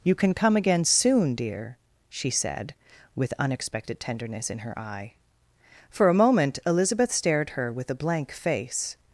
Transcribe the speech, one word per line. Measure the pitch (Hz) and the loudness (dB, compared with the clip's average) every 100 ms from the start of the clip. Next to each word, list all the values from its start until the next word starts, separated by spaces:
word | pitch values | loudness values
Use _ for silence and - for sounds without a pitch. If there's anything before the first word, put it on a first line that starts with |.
"You | 180 | 2
can | 185 196 | 2 2
come | 185 220 214 | 4 4 4
again | 190 175 | 4 2
soon, | 165 - 247 262 151 | 4 4 4 4 2
dear," | 120 113 101 113 123 _ _ _ | 0 -4 -6 -10 -14 _ _ _
she | - 131 | -6 -4
said, | - 90 69 104 - _ - - | -2 -2 -6 -8 -12 _ -20 -12
with | - 131 - | -4 -4 -2
unexpected | 139 127 - 110 - - | -2 -2 -6 -8 -8 -10
tenderness | - 113 117 110 - | -8 -6 -8 -8 -8
in | 107 | -8
her | 113 - | -8 -10
eye. | 110 101 101 _ _ _ _ _ _ - _ | -10 -12 -14 _ _ _ _ _ _ -20 _
For | - 190 | 2 4
a | |
moment | 190 233 233 139 - | 6 6 6 2 0
Elizabeth | 175 170 190 233 247 | 0 2 2 0 0
stared | - 175 151 151 | 0 0 0 -2
her | - 120 | -4 -4
with | 120 127 | -4 -6
a | |
blank | 131 156 165 139 | -4 -2 -2 -4
face. | - 170 127 110 - - - _ | -4 -2 -2 -4 -8 -8 -12 _